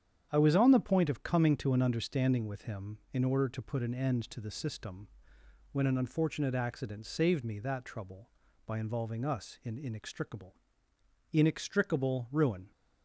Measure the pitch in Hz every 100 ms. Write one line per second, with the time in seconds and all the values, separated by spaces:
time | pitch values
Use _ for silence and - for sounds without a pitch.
0 | _ _ _ 151 151 170 254 254 - 190
1 | 151 127 - 170 160 143 139 127 127 117
2 | - 135 131 127 107 101 - 98 101 107
3 | _ 131 127 135 131 - - 135 120 123
4 | 131 123 110 - 104 - 151 - 104 92
5 | 104 - - - - - - 139 135 131
6 | 127 - 160 - 139 123 120 - 110 104
7 | 110 - 165 170 113 101 123 135 - 117
8 | 95 95 113 _ _ _ - 110 110 117
9 | 113 113 139 117 - - 123 113 143 110
10 | - - 151 107 92 _ _ _ _ _
11 | _ _ _ 156 156 156 - 202 190 147
12 | 131 131 120 147 143 92 95 _ _ _